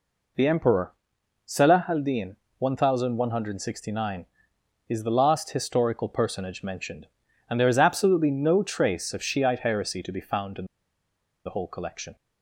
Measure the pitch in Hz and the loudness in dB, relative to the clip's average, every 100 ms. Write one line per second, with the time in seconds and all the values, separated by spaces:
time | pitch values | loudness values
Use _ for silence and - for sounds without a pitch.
0 | _ _ _ - 139 160 131 98 87 _ | _ _ _ 0 2 4 4 2 0 _
1 | _ _ _ _ - - 143 180 175 160 | _ _ _ _ -10 4 6 6 4 -2
2 | 139 127 95 101 _ _ 131 131 139 127 | 0 -4 -4 -12 _ _ -2 2 2 2
3 | 123 117 120 113 107 98 - - - 107 | 0 0 -2 -2 -4 -6 -8 -8 -8 -4
4 | 107 92 85 _ _ _ _ _ _ 113 | -4 -6 -12 _ _ _ _ _ _ -4
5 | 110 120 143 156 - 131 - 127 120 113 | 0 4 4 2 -2 -6 0 0 0 -2
6 | 107 - 113 - 92 92 98 92 - 98 | -4 -2 -2 -2 -10 -8 -10 -8 -10 -14
7 | - _ _ _ _ 120 123 120 165 - | -18 _ _ _ _ 2 4 6 4 4
8 | 196 180 151 139 151 190 202 - 131 87 | 2 4 2 2 2 2 0 0 0 0
9 | - 98 - 143 131 123 123 107 95 92 | -6 -6 -4 0 0 0 -2 -2 -2 -6
10 | 90 95 - 104 98 95 92 _ _ _ | -6 -8 -4 -4 -4 -10 -12 _ _ _
11 | _ _ _ _ 90 101 90 - 85 - | _ _ _ _ -8 -6 -8 -8 -10 -10
12 | - - _ _ | -16 -18 _ _